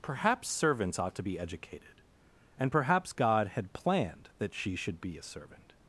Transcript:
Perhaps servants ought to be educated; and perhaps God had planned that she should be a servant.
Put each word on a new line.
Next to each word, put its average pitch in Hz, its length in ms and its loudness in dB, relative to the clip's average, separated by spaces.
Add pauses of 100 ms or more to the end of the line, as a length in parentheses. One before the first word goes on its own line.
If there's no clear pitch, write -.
Perhaps 208 480 0
servants 117 480 2
ought 92 180 -2
to - 80 -6
be 90 180 -4
educated; - 640 -10 (540)
and 131 160 0
perhaps 156 420 2
God 110 380 4
had 95 240 -6
planned 170 680 -2
that 104 160 -4
she 92 200 -4
should 85 240 -4
be 87 180 -6
a 69 60 -14
servant. - 520 -16 (140)